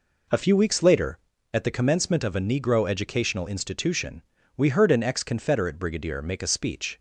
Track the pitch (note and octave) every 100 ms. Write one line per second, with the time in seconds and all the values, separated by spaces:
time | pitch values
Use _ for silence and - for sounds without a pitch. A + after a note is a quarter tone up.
0 | _ _ _ - - G3 G#3+ - E3+ D#3+
1 | C#2+ - _ _ _ A2+ A#2+ - B2 E3+
2 | - E3+ A2 F#2 G2 C#3 A#2+ A2+ F#2+ G2
3 | G#2 B2+ A#2 F#2+ E2+ G2 - - E3 F3
4 | C#2 D#2+ _ _ _ - C#3+ C#3 G#3+ B2
5 | A2+ - - A2+ - A#2 F2 D#2 F2+ D#2
6 | D#2+ C#2 D#2+ F#2 - - B2 C#2+ - -